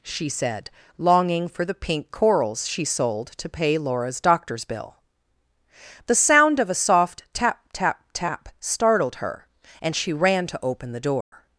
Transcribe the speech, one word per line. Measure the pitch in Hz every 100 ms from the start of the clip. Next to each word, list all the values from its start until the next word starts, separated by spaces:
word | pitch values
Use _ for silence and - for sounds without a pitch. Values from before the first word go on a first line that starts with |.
she | - - 151
said, | - 127 107 - _ - -
longing | 170 180 180 170 175
for | -
the | 175
pink | 185 - 156 -
corals | - 220 185 110 113 -
she | -
sold | 147 - 123 107 123 -
to | 165
pay | - 156 156
Laura's | 143 123 123 127
doctor's | 180 170 - 117
bill. | - 117 - _ _ _ _ _ _ _ _ - - -
The | -
sound | 240 - 294 302 285
of | 196
a |
soft | 180 - 180 175 - _
tap, | - 240 - _
tap, | - 180 - _
tap, | - 175 151 - _
startled | - - 226 220 131 -
her, | 95 - _ _ - -
and | 160 156
she | -
ran | 151 185 185 175
to | -
open | 127 127 123
the | 120
door. | 139 135 - - _